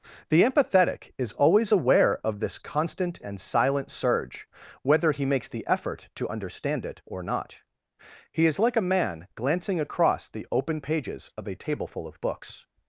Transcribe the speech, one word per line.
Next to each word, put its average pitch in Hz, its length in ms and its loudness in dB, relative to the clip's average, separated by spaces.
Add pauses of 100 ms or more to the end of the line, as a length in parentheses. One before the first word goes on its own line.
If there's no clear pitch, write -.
(280)
The 160 120 6
empathetic 196 760 2
is 120 140 -2
always 202 400 4
aware 143 520 4
of 107 160 -2
this 104 180 -2
constant 175 640 -4
and 101 160 -8
silent 131 540 0
surge, 90 560 -2 (340)
whether 156 300 2
he 139 140 -2
makes 135 240 -2
the 117 180 -6
effort 104 480 -2
to - 140 -4
understand 107 560 -6
it - 200 -8
or 92 160 -8
not. 98 400 -6 (720)
He 165 140 2
is 156 140 2
like 233 180 2
a 214 40 4
man 139 540 -2
glancing 170 440 -2
across 147 500 0
the - 240 -8
open 143 260 0
pages 139 580 -6
of 101 120 -10
a 95 60 -6
tableful 92 520 -6
of - 140 -12
books. - 440 -6 (240)